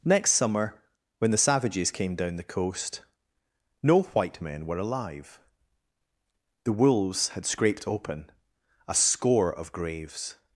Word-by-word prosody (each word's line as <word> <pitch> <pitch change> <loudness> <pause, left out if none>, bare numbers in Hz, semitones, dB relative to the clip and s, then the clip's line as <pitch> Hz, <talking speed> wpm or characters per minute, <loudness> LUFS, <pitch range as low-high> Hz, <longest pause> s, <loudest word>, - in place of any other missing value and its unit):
Next 190 +3 +5
summer 110 -2 +1 0.4
when 110 - +2
the 110 - +1
savages 120 -8 +3
came 95 -3 -4
down 90 -1 -4
the 85 - -9
coast 90 +1 -5 0.8
no 165 +6 +7
white 185 - -3
men 75 -1 -9
were 85 +1 -5
alive. 100 - -7 1.2
The 120 - 0
wolves 105 -5 +3
had - - -11
scraped 105 -2 0
open 80 -8 -7 0.6
a - - -5
score 125 -8 +4
of 80 0 -11
graves. 80 -4 -8
100 Hz, 130 wpm, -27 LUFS, 85-120 Hz, 1.2 s, no